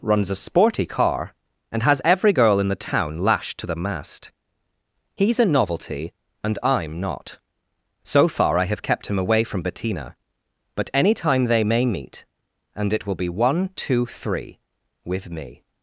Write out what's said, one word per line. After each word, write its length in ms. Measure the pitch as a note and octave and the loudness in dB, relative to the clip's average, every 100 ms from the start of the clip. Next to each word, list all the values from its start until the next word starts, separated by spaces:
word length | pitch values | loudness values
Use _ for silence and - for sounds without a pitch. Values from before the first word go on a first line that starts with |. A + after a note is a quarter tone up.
Runs 280 | G#2+ G#2 G2 | 2 2 2
a 60 | |
sporty 500 | G2 - E3+ A3 - | 0 2 4 4 2
car 480 | F2+ - G#2+ C2 E2+ _ _ _ _ | -4 0 0 0 -8 _ _ _ _
and 120 | A2+ | 0
has 180 | B2+ C#3 | 2 2
every 300 | E3 F#3 G#3+ | 2 2 2
girl 280 | D#3 A2+ G2+ | 4 4 4
in 100 | G2 | 2
the 60 | G2 | -2
town 420 | - A#2+ D#2 D#2+ | -2 -2 -2 -2
lashed 400 | G2+ G2 - - | 0 0 -4 -8
to 60 | F2 | -6
the 100 | E2 | -4
mast. 560 | F#2+ E2+ - - - _ _ _ _ _ _ _ _ - | -4 -4 -6 -8 -8 _ _ _ _ _ _ _ _ 0
He's 240 | G#3 A#3+ | 2 4
a 60 | G#3+ | 4
novelty 680 | C#3+ F#2 E2+ - C#2+ E2 _ _ _ | 4 2 -2 -6 -6 -8 _ _ _
and 140 | G#2+ G#2+ | -4 -2
I'm 360 | C3 B2 D#2 E2 | 0 0 -2 -4
not. 380 | F#2+ D2 - - _ _ _ _ _ _ | -4 -6 -10 -18 _ _ _ _ _ _
So 240 | - C#3+ E3 | 0 2 2
far 300 | - E2 E2+ | 2 2 2
I 80 | F#2 | 0
have 160 | G#2 | -2
kept 260 | - B2 - | -2 -4 -2
him 120 | G2 | -2
away 240 | F#2 A2 | 2 0
from 180 | A2+ F#2+ | 0 -2
Bettina, 540 | E2+ - A#2 F2+ B1+ - _ _ _ _ _ | -4 -4 -6 -4 -8 -16 _ _ _ _ _
but 140 | - G#3 | -6 -2
any 200 | C#3 F3+ | 2 2
time 320 | A3 E3 C3 A#2+ | 2 0 2 2
they 180 | A2+ | 2
may 200 | G#2+ A2+ | 2 2
meet, 400 | B2+ F2 C2+ - - _ _ _ _ - | 0 -2 -6 -16 -18 _ _ _ _ -4
and 160 | G#2 | -2
it 140 | G#2+ G2+ | -2 -2
will 100 | F#2 | -2
be 120 | F2 | -2
one 420 | F2+ A#2+ E3 F#3 | 0 0 2 -2
two 320 | - - B2 A#2+ | -6 0 0 0
three 540 | - A2+ F2 G#1+ - _ _ _ _ | -4 -4 -4 -6 -18 _ _ _ _
with 260 | - F#2 F#2 | -6 -6 -4
me." 320 | E2 C2+ B1+ _ _ | -10 -10 -14 _ _